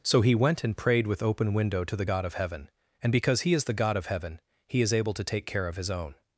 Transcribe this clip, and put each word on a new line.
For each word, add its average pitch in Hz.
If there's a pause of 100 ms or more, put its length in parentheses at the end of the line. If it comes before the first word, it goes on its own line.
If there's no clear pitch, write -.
So -
he 120
went 139
and 110
prayed 117
with 104
open 110
window 101
to 90
the 98
God 95
of 87
Heaven, 85 (340)
and 120
because 123
He 175
is 151
the 120
God 107
of 92
Heaven, 82 (280)
He 127
is 110
able 110
to 98
take 110
care 95
of 85
His 95
own. 85 (220)